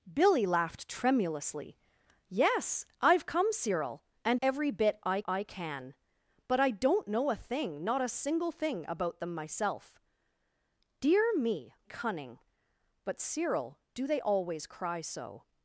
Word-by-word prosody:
Billy 335 Hz, -, +6 dB
laughed 170 Hz, -2 st, 0 dB
tremulously. 200 Hz, -, 0 dB, 0.5 s
"Yes, -, -, +2 dB, 0.2 s
I've 345 Hz, -2 st, +7 dB
come, 365 Hz, +6 st, +2 dB
Cyril, 435 Hz, -, -2 dB, 0.2 s
and 240 Hz, +2 st, +3 dB
Every 280 Hz, +2 st, +2 dB
bit 215 Hz, -4 st, +2 dB
I 185 Hz, +2 st, +1 dB
I 185 Hz, +2 st, -1 dB
can; 145 Hz, -10 st, -8 dB, 0.5 s
but 255 Hz, +1 st, +3 dB
I 275 Hz, 0 st, +6 dB
don't 265 Hz, -, +2 dB
know 235 Hz, +7 st, +1 dB
a -, -, +1 dB
thing 205 Hz, -, -5 dB
not 245 Hz, +5 st, +1 dB
a 250 Hz, -, 0 dB
single 330 Hz, +8 st, -1 dB
thing 310 Hz, -, -3 dB
about 170 Hz, +1 st, -3 dB
them 170 Hz, 0 st, -5 dB
myself. 160 Hz, +6 st, -4 dB, 1.0 s
Dear 410 Hz, -, +5 dB
me, 230 Hz, -7 st, -1 dB
cunning? -, -, -6 dB, 0.6 s
But, -, -, -5 dB
Cyril, 325 Hz, +2 st, -2 dB
do 260 Hz, +2 st, -3 dB
they 300 Hz, -1 st, +1 dB
always 180 Hz, -8 st, -1 dB
cry 170 Hz, -2 st, -5 dB
so?" 155 Hz, -, -9 dB
235 Hz, 140 wpm, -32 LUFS, -, 1.0 s, I've